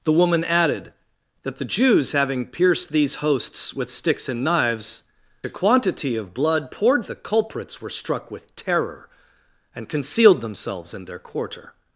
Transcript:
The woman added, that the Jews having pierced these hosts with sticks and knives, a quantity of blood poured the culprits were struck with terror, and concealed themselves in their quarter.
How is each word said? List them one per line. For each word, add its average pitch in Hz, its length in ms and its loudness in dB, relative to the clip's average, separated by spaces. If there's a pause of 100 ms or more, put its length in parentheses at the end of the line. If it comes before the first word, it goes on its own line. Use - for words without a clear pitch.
The 160 100 2
woman 170 300 4
added, 165 500 0 (500)
that 135 140 -6
the 139 80 -4
Jews 190 460 2
having 135 340 0
pierced - 460 0
these 147 240 2
hosts - 580 -2
with 131 160 -6
sticks - 400 0
and 120 140 -4
knives, 127 600 -2 (400)
a 127 60 -8
quantity 190 640 0
of 98 180 -6
blood 151 380 0
poured 240 340 2
the 113 80 -10
culprits - 680 -4
were 117 100 -8
struck - 400 -2
with - 240 -12
terror, 123 540 -4 (680)
and 117 140 -10
concealed 160 520 6
themselves 104 540 -8
in 95 120 -10
their 87 120 -10
quarter. - 560 -10 (220)